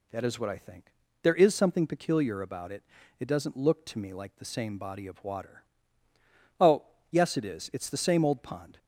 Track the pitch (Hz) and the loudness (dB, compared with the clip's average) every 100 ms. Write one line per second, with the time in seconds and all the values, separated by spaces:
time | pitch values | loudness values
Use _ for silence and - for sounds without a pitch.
0 | _ 113 120 110 110 92 - 90 _ _ | _ -4 -4 -4 -6 -6 -14 -20 _ _
1 | _ _ 165 165 202 - 190 180 160 151 | _ _ 0 6 6 6 2 2 -2 -2
2 | - 160 135 98 95 92 87 101 _ - | 0 0 0 -2 -8 -10 -10 -14 _ -20
3 | - _ 127 147 151 131 143 156 - 113 | -20 _ -2 -2 -2 0 0 0 -4 -8
4 | 98 95 98 _ - - 110 101 101 98 | -8 -10 -12 _ -10 -6 -6 -8 -10 -10
5 | 98 87 101 98 - - _ _ _ _ | -12 -10 -8 -8 -10 -20 _ _ _ _
6 | _ _ _ _ _ _ 175 147 - _ | _ _ _ _ _ _ 6 6 -2 _
7 | _ 165 175 - 104 80 - 131 - 143 | _ 2 2 0 -6 -10 -10 -10 -6 -4
8 | - 170 151 143 - 90 87 - | 2 2 2 0 -6 -14 -14 -20